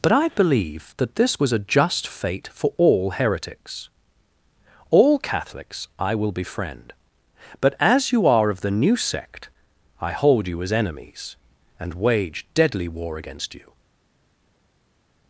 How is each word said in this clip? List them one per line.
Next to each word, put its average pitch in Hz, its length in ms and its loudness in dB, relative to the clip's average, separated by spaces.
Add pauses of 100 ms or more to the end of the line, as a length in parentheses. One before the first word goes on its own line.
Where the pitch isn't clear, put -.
But 160 100 2
I 302 180 2
believe 113 680 0
that - 180 -4
this - 240 0
was 127 140 2
a 113 60 0
just 143 480 0
fate - 460 -8
for - 240 -2
all 101 340 4
heretics. - 800 -6 (1000)
All 262 300 6
Catholics - 680 -8 (120)
I 98 160 0
will 107 160 -2
befriend; 82 640 -8 (680)
but 135 180 2
as 233 320 2
you 226 140 2
are 117 240 6
of 95 120 -4
the 101 100 -2
New 143 260 2
Sect, - 520 -8 (500)
I 85 120 -6
hold 120 360 2
you 85 160 -4
as 92 100 -2
enemies, 85 600 -6 (440)
and 87 140 -8
wage 98 640 -2
deadly 107 320 2
war 82 320 -8
against 71 340 -12
you. - 200 -20 (1600)